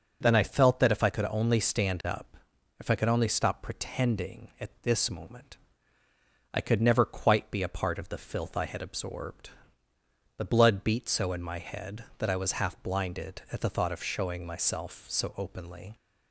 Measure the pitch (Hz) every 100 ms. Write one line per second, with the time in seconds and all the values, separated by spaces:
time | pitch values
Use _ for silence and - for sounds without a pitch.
0 | _ _ 120 113 - - 131 - 120 104
1 | 104 - 104 107 117 117 - - 98 90
2 | 87 - - - _ _ _ _ - 113
3 | 113 120 113 - 104 - - - - -
4 | 127 104 90 - 107 _ 117 _ - 117
5 | - 85 82 - - - _ _ _ _
6 | _ _ _ _ _ - - 110 117 117
7 | 113 - - 107 - 104 90 - 92 85
8 | 87 85 - 95 80 - 80 95 95 -
9 | 98 85 80 - - - - _ _ _
10 | _ _ _ - 107 113 117 101 - 113
11 | - - 92 87 87 85 - 95 95 110
12 | - - 107 92 95 - 95 - - 95
13 | 92 90 85 - - 113 107 - 87 87
14 | - - 92 87 87 85 - 85 87 -
15 | - - 101 - 95 - 87 87 98 110
16 | _ _ _